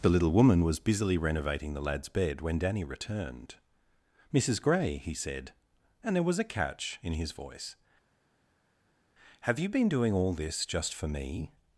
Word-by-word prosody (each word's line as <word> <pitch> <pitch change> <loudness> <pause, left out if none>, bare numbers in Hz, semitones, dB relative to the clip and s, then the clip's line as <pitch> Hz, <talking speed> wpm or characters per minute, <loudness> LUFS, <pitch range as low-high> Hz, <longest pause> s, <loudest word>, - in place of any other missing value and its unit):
The - - +6
little 85 -2 +5
woman 105 -4 +8
was 80 -1 +1
busily 100 0 +2
renovating 75 -2 -2
the 70 - -7
lad's 70 -1 -4
bed - - -1
when 80 +1 -1
Danny 95 +3 -1
returned. 70 - -8 0.7
"Missus - - +3
Gray," 75 - +2
he 75 +4 -8
said, 65 -3 -6 0.5
and 220 -4 0
there 175 -1 +3
was 180 +2 +2
a 225 -1 -1
catch 75 - -3
in 85 - -4
his 80 -1 -4
voice, - - -11 1.7
"have 120 +4 0
you 180 +4 -1
been 240 +1 +3
doing 120 - +2
all 95 -1 +2
this 80 -1 -2
just - - -2
for 80 - -6
me?" 70 -2 -6
85 Hz, 170 wpm, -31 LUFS, 75-105 Hz, 1.7 s, woman